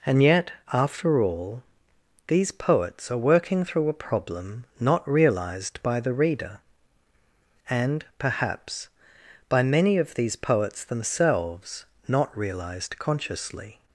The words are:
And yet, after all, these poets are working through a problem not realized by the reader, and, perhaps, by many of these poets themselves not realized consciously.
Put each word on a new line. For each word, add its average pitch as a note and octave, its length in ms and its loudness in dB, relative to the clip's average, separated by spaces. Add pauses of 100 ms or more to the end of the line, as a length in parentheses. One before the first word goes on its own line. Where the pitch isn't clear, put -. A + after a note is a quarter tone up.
And C3+ 180 4
yet, E3+ 280 4 (220)
after C3+ 480 2
all, F#2+ 420 -2 (640)
these F#3 220 2
poets - 600 0
are B2 160 -2
working F3 380 4
through D#3 260 0
a D3+ 140 -6
problem G2+ 640 -4 (160)
not C#3+ 280 2
realized G2 720 2
by A#2+ 200 -2
the B2+ 120 -4
reader, C#3 460 -2 (1080)
and, C3 360 0 (140)
perhaps, - 720 -4 (600)
by B2+ 120 4
many E3 360 4
of D3+ 180 -2
these A#2 200 0
poets - 480 0
themselves G#2+ 1000 -2 (220)
not C3+ 280 0
realized F#2 640 -6
consciously. - 800 -6 (160)